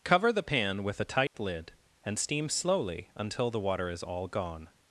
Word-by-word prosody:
Cover 210 +7 +7
the 205 -3 +1
pan 100 -8 +2
with 100 0 -3
a - - 0
tight 130 0 +1
lid 85 -6 -5 0.3
and 100 +1 -4
steam 150 +4 +1
slowly 95 - +1
until 105 +4 -1
the 115 - -1
water 95 -3 0
is 85 0 -6
all 90 +1 -5
gone. 85 -5 -5
100 Hz, 195 wpm, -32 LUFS, 90-135 Hz, 0.3 s, Cover